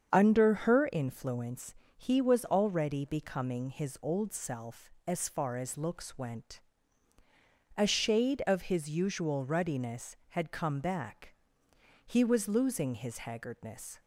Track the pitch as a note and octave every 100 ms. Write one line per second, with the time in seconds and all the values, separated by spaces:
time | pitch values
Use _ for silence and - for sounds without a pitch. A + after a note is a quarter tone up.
0 | _ F3+ G#3+ A3 A3 G3+ - B3 D4 D#3+
1 | C3 - C3 B2 A#2+ B2 - - _ -
2 | - C4 B3+ B3 - F#3 G#3 F3 D3+ C#3+
3 | C#3+ D#3 - C#3 B2+ B2 C3 - D3 -
4 | C#3+ F3+ G#3+ - - A#2 A#2 - - -
5 | - F3 - - C3 B2 B2+ - D#3+ F3
6 | - - B2 A2+ - - _ _ _ _
7 | _ _ _ _ _ _ _ - G#3 -
8 | - A3 B3+ C#4 - F#3+ - F3+ D3+ D#3
9 | G3 - E3 C#3+ C3 D#3+ E3+ C3+ B2 A#2+
10 | - - _ F3+ E3 - D#3+ C#3 E3 F#3+
11 | A2 - - _ _ _ _ _ _ _
12 | - A#3+ A#3 A#3+ G#3 G#3+ C4 A#3 C3+ A#2
13 | A#2+ - - A#2 B2 A#2 A2+ G#2+ - -